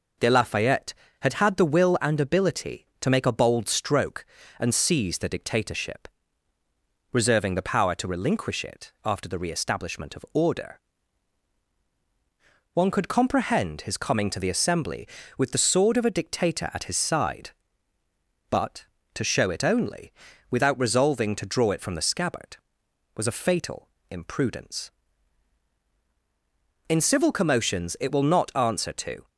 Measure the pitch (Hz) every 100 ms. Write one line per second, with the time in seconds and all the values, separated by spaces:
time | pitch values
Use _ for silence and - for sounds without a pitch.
0 | _ _ 120 127 117 104 113 135 - -
1 | _ _ 135 - 208 196 170 160 180 180
2 | 147 151 139 185 185 - - - _ _
3 | 135 131 131 113 120 120 107 - - 143
4 | 92 - - - - - 120 - - 165
5 | 95 - 87 90 - 113 104 - - -
6 | - _ _ _ _ _ _ _ _ _
7 | _ 127 110 110 98 90 - 120 95 87
8 | 95 90 113 220 - - - - - _
9 | 110 101 87 90 87 76 - 101 87 -
10 | 76 - - 147 165 - - - _ _
11 | _ _ _ _ _ _ _ _ _ _
12 | _ _ _ _ _ _ _ - 190 202
13 | 180 - 254 269 - 220 90 76 - -
14 | - 113 104 98 92 87 - 170 107 64
15 | - - - - 131 - - 185 208 240
16 | 233 180 160 - 175 - 170 - - 185
17 | - 160 87 55 - _ _ _ _ _
18 | _ _ _ _ _ 104 98 - - _
19 | _ - 113 - 104 85 151 240 180 -
20 | - _ - - _ 123 139 123 120 123
21 | 143 131 107 101 95 - 113 92 - 82
22 | - - 175 - - - _ _ _ _
23 | _ - 110 - - 180 - - _ _
24 | _ 90 - - 127 - - - - _
25 | _ _ _ _ _ _ _ _ _ _
26 | _ _ _ _ _ _ _ _ _ 165
27 | - 285 311 - 165 123 - 92 85 -
28 | 131 143 143 175 - 135 117 110 - -
29 | - 57 _